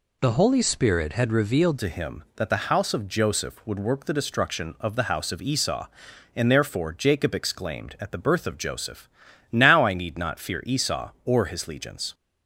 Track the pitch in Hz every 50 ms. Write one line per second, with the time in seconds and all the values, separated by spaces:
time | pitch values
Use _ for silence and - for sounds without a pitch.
0 | _ _ _ _ - 123 113 135 190 247 269 262 226 - - - 139 110 90 85
1 | 78 76 - 113 123 113 110 113 107 101 123 143 175 175 151 127 110 90 76 90
2 | 82 67 58 58 - _ _ - 110 - 107 98 - - 151 180 196 - - 139
3 | 104 95 - 107 107 107 101 - - 64 - - _ 110 104 98 101 110 139 139
4 | - - 151 143 - - - 117 95 - - - 87 80 76 _ - 107 104 123
5 | 113 - 85 78 - - 92 82 95 135 151 - - - 71 - - - _ -
6 | - - - - - _ _ - 117 120 127 143 147 - - 95 82 80 82 -
7 | - 135 151 143 - 131 - 92 - - - - 92 82 73 58 55 60 - -
8 | 101 - - 87 - - 175 175 - 95 76 73 - 76 65 62 - - 57 -
9 | - _ _ _ - - - _ _ _ - 117 131 143 165 165 131 107 92 90
10 | 90 85 - 85 87 80 - - - - 92 78 - - 131 127 - - 82 65
11 | 58 - _ _ _ 127 123 120 98 82 92 82 - - 76 - - - - -
12 | - - - _ _ _ _ _ _